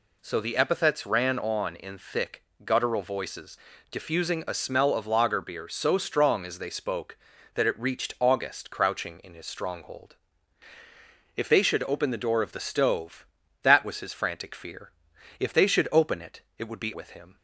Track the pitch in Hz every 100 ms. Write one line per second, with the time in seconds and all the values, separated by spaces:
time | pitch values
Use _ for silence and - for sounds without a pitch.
0 | _ _ - 117 110 113 139 165 156 -
1 | 101 113 127 127 110 107 92 82 95 98
2 | - 120 92 - _ _ 104 113 120 110
3 | 92 101 95 - 78 - - - _ -
4 | - 165 170 165 - 101 - 131 143 117
5 | 107 110 117 104 87 85 85 - 151 185
6 | - 151 147 107 90 90 87 - - 90
7 | - - - - - - 113 - 123 127
8 | - - 123 127 67 - - - 98 95
9 | 92 85 95 85 - - 95 87 85 87
10 | - - _ _ _ _ - - - -
11 | - _ _ - 120 165 202 143 120 139
12 | 139 113 117 113 104 - - - 135 92
13 | 82 - - _ _ _ 135 139 107 -
14 | 98 - 95 87 - - 87 - 101 _
15 | _ _ - - 123 160 202 - 156 156
16 | 156 87 82 - _ _ 113 107 110 82
17 | - 87 87 92